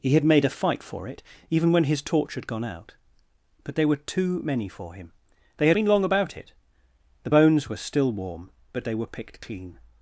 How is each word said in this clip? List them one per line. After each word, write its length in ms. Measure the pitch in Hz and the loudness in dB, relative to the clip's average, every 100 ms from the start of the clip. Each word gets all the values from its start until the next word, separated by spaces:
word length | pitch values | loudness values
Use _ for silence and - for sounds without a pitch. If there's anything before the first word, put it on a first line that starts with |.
He 140 | 135 | 4
had 80 | 151 | 4
made 200 | 151 156 | 6 4
a 40 | 139 | 4
fight 320 | - 180 123 | 0 -2 -2
for 260 | - 87 95 | -8 -10 -10
it, 140 | - - - _ | -14 -20 -20 _
even 220 | 160 170 | 2 4
when 120 | 170 | 4
his 180 | 147 147 | 2 -2
torch 320 | - 160 - | 0 -2 -2
had 120 | - - | -10 -8
gone 160 | 113 | -8
out. 300 | 117 85 - _ _ _ _ _ _ _ | -8 -10 -16 _ _ _ _ _ _ _
But 120 | - | -8
they 100 | 151 | -2
were 120 | 151 143 | 0 0
too 440 | - - 185 180 | -2 -2 -2 -2
many 240 | 151 131 98 | -4 -4 -6
for 280 | - 87 | -10 -14
him! 160 | 90 85 _ _ _ _ - | -14 -18 _ _ _ _ 0
They 100 | 151 | 2
had 100 | |
been 140 | 185 214 | 2 4
long 160 | 202 | 2
about 340 | 190 190 190 - | 2 0 -2 -8
it! 160 | - _ _ _ _ _ _ _ | -18 _ _ _ _ _ _ _
The 80 | - | 2
bones 400 | 151 156 156 - | 6 6 4 0
were 80 | 107 | -10
still 360 | - 147 135 | -4 0 0
warm; 380 | 101 92 85 92 _ _ | -2 -8 -10 -14 _ _
but 120 | 127 | -8
they 100 | 120 | -4
were 120 | 110 113 | -4 -6
picked 340 | - - - | -10 -14 -16
clean. 380 | - 98 92 87 - _ | -14 -12 -12 -16 -20 _